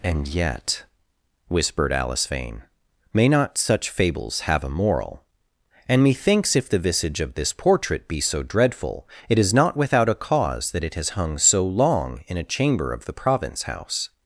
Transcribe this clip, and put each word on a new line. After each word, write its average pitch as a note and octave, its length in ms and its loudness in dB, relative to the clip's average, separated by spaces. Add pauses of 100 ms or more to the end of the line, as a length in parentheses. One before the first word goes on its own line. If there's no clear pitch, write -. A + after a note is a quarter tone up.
"And D#2 240 -2
yet," D#2+ 560 -4 (640)
whispered D#2 440 0
Alice B1+ 340 -2
Vane, A#1 380 -8 (500)
"may A2 140 6
not C#3+ 300 2
such - 320 0
fables D2 520 -2
have D2+ 220 0
a C#2 60 -8
moral? C#2 540 -2 (640)
And C3 160 4
methinks, F#3+ 520 4
if C3+ 140 0
the G2 100 2
visage E2+ 400 -2
of D2+ 140 -4
this - 180 -4
portrait - 560 0
be D#2 140 -4
so C#2+ 220 -2
dreadful, G2+ 640 -2 (200)
it A#2 100 4
is G2+ 160 4
not D3+ 220 4
without C3+ 320 2
a A2 80 0
cause D#2 560 -2
that E2+ 120 -4
it E2 100 -6
has D#2 160 -4
hung D#2+ 280 -4
so F#2+ 280 4
long F#2 600 0
in F2+ 100 -6
a E2+ 60 -4
chamber F#2+ 500 -2
of A#1 100 -10
the - 100 -8
province - 500 -4
house. - 460 -8 (160)